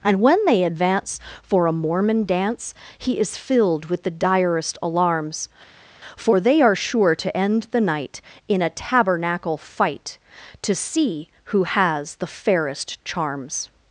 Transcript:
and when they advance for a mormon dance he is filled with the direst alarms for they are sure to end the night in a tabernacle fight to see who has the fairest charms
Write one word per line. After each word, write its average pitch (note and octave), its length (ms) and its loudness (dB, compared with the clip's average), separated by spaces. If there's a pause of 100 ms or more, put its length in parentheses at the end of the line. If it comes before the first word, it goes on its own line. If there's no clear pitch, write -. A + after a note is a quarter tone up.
and G3 180 2
when C#4 240 6
they A3 180 4
advance F3+ 560 0 (240)
for F3 240 2
a E3 40 2
mormon F#3 540 0
dance F#3+ 480 -4 (240)
he - 220 -4
is - 180 -4
filled F3+ 480 0
with F3 180 -4
the F#3 80 -4
direst F3 680 0
alarms E3 680 -2 (680)
for F#3+ 220 2
they C4 220 4
are A3 140 6
sure F#3 400 2
to - 220 -6
end G#3 340 0
the A#3+ 100 0
night D#3 400 -2 (260)
in F#3+ 140 2
a E3 80 0
tabernacle F3 880 0
fight - 600 -4 (420)
to G3 140 0
see F#3 540 -2 (160)
who G3 180 0
has D#3+ 540 -2
the F3 100 -6
fairest - 800 -2
charms C#3+ 640 -6 (220)